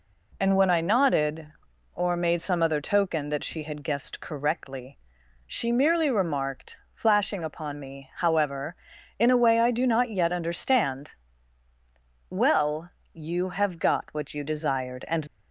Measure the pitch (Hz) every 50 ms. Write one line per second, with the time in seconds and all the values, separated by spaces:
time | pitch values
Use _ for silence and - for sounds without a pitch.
0 | _ _ _ _ _ _ - - 196 196 196 190 190 185 175 165 165 175 208 254
1 | 285 262 190 156 151 151 151 160 156 151 - _ _ _ _ _ _ _ _ -
2 | 180 175 175 175 175 170 175 170 - - 185 170 165 156 156 147 139 - 202 202
3 | 196 190 - 156 143 147 151 147 151 - - 160 147 151 151 - - - 143 143
4 | - - - - - - 156 139 139 147 170 _ - - 135 131 123 135 - _
5 | - - _ _ _ - _ - _ _ - - - 233 240 240 277 311 339 339
6 | 320 294 247 208 180 165 156 139 135 135 131 - - - - - _ _ _ -
7 | - 220 208 208 196 - 208 185 165 156 - - 156 147 147 147 143 135 135 139
8 | 139 - - - 175 165 160 160 151 135 139 135 139 165 175 _ - - - -
9 | - - _ _ 233 247 254 247 233 226 226 226 226 240 233 233 254 254 226 226
10 | 247 226 214 190 170 170 175 175 160 170 170 - - - 262 240 165 139 131 135
11 | 147 - - _ _ _ _ _ _ _ _ _ _ _ _ _ _ _ _ _
12 | _ _ _ _ _ _ 185 185 226 277 311 156 151 151 151 156 170 180 _ _
13 | _ _ _ 165 151 160 175 175 180 185 170 190 202 196 175 165 - 175 147 131
14 | - - - 151 147 - - 147 143 143 156 147 160 147 135 131 127 127 127 127
15 | - - 165 165 139 143 _ _ _ _